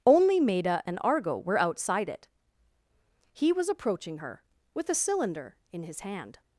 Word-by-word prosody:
Only 365 +8 +8
Maida 180 - +1
and 180 0 -6
Argo 270 +8 +1
were - - 0
outside - - 0
it. - - -12 1.0
He 315 +4 +2
was 360 +1 -1
approaching 185 - -3
her, 150 - -12 0.3
with 335 +2 -5
a - - +2
cylinder 225 - -1 0.2
in 170 -2 -9
his 160 -1 -10
hand. 195 -2 -11
215 Hz, 155 wpm, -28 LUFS, -, 1.0 s, Only